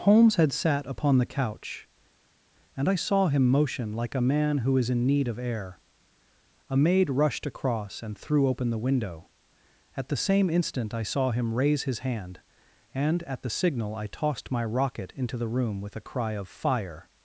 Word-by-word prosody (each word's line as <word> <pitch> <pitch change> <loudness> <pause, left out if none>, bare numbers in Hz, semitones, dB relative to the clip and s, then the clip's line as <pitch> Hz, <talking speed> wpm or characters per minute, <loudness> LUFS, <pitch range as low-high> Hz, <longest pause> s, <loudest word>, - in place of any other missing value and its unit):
Holmes 215 +1 +8
had 160 -4 +5
sat 145 -1 0
upon 135 -1 +3
the 125 - +1
couch, 125 -7 -5 0.9
and 135 - 0
I 195 - +4
saw 195 +2 +2
him 140 -5 +3
motion 130 -5 +1
like 120 +3 -4
a 130 - 0
man 145 +3 +2
who 130 +1 +2
is 125 -1 +1
in 120 -1 +1
need 140 +1 +3
of 120 0 -4
air. 105 -8 -5 0.9
A 135 - -1
maid 175 +4 +4
rushed 145 +1 +1
across 115 -6 -4
and 110 -2 -8
threw 145 +1 +2
open 130 -2 0
the 115 - -2
window. 110 -9 -2 0.7
At 135 -1 -5
the 145 - -1
same 195 - +3
instant 140 -10 -1
I 115 - -2
saw 130 +3 0
him 115 -1 -1
raise 145 +2 +2
his 130 -4 -2
hand, 105 -9 -5 0.6
and 155 +6 0
at 135 -4 -7
the 125 - -5
signal 120 - -1
I 105 -1 -5
tossed 150 +5 -3
my 120 -2 -1
rocket 125 -4 -2
into 125 -2 -4
the 120 0 -2
room 115 -3 -1
with 100 +1 -9
a 110 - -10
cry 115 -4 -3
of 100 -3 -6
"Fire!" 95 -11 -3
130 Hz, 190 wpm, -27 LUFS, 115-145 Hz, 0.9 s, Holmes